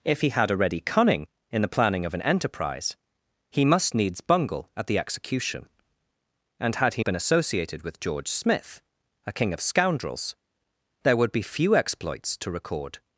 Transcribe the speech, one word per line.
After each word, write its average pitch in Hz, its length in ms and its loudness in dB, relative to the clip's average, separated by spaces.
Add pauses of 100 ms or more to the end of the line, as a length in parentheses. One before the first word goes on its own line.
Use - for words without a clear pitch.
If 151 200 2
he 151 80 2
had 113 220 2
a 98 60 2
ready 87 220 2
cunning 147 480 2 (240)
in 110 100 0
the 104 60 2
planning 98 380 2
of 85 80 -4
an 90 80 -4
enterprise, 85 760 -2 (540)
he 139 160 2
must 170 280 4
needs 101 280 0
bungle 143 540 0
at 107 120 -6
the 104 100 0
execution; - 720 -6 (920)
and 117 160 -2
had 127 200 0
he 110 80 -2
been 95 120 0
associated 87 680 0
with 82 160 -8
George 73 280 -4
Smith, - 540 -2 (440)
a 110 80 -8
king 101 200 0
of 80 80 -6
scoundrels, 156 760 0 (680)
there 127 140 4
would 117 140 2
be 117 100 0
few 180 340 2
exploits - 600 -2
to - 140 -6
record. 78 480 -6 (180)